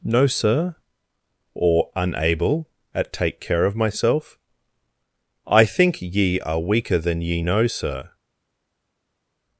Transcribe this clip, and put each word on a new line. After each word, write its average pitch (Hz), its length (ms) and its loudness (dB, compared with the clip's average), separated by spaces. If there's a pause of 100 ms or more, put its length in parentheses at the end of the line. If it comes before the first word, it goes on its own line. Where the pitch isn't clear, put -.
"No, 120 240 2
sir." 139 480 0 (760)
"Or 85 420 2
unable 87 720 -2 (240)
at 92 200 -4
take - 280 -4
care 87 260 0
of 101 100 -2
myself?" 113 600 -2 (1080)
"I 110 180 6
think 180 360 0
ye 90 400 0
are 80 180 -2
weaker 95 400 0
than 85 220 -2
ye 85 200 -2
know, 95 280 0
sir." 69 440 -6 (1500)